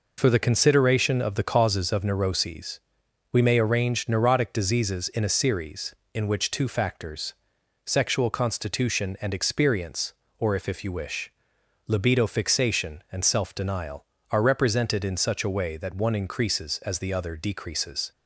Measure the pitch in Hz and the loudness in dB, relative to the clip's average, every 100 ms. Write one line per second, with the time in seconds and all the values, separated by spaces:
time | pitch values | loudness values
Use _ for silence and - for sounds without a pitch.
0 | _ - 135 117 - 117 147 143 127 127 | _ 2 4 4 2 4 6 6 4 4
1 | - 131 113 101 - 123 113 98 90 104 | 2 0 0 -2 2 4 4 2 0 0
2 | 101 98 95 92 87 80 - - _ _ | 0 0 0 0 -4 -8 -14 -16 _ _
3 | _ _ _ 123 120 120 107 120 120 117 | _ _ _ 4 4 4 4 2 2 -2
4 | - 113 120 127 117 113 95 120 101 92 | 0 2 4 4 2 0 0 2 0 -2
5 | - 117 104 - 135 98 78 - - _ | -4 -2 0 2 0 0 -4 -10 -12 _
6 | _ 113 104 101 - - 135 - 98 - | _ -4 -2 0 -2 -2 -2 0 -2 -4
7 | 82 78 - - _ _ _ _ - 143 | -12 -8 -10 -12 _ _ _ _ -2 -2
8 | 123 - 120 - 123 - 104 - 123 - | 0 0 0 0 -2 -2 -6 -2 -2 -2
9 | 95 95 104 95 - - 147 107 82 - | -4 -4 -4 -2 -2 2 2 2 -4 -8
10 | - _ _ _ 110 98 - 92 101 87 | -8 _ _ _ 0 0 -2 -6 -6 -6
11 | 73 - - _ _ _ _ _ - 107 | -6 -8 -10 _ _ _ _ _ -2 2
12 | 120 123 110 - 101 - 123 - 82 78 | 4 4 2 0 0 2 2 0 -4 -10
13 | _ 92 - 113 92 - 95 95 80 71 | _ -2 0 0 -2 -4 -2 -2 -4 -10
14 | _ _ _ 107 117 135 127 117 117 104 | _ _ _ 2 2 4 2 2 0 0
15 | 98 92 - 104 104 95 87 80 95 95 | -2 -2 -2 -2 -2 -2 -2 -4 -8 -2
16 | 113 107 95 - 110 - 78 - - 92 | -2 0 -4 -2 -2 -2 -6 -8 -6 -6
17 | 95 92 87 80 104 98 - 76 - 78 | -2 -4 -4 -4 -6 -6 -8 -6 -6 -8
18 | - _ | -10 _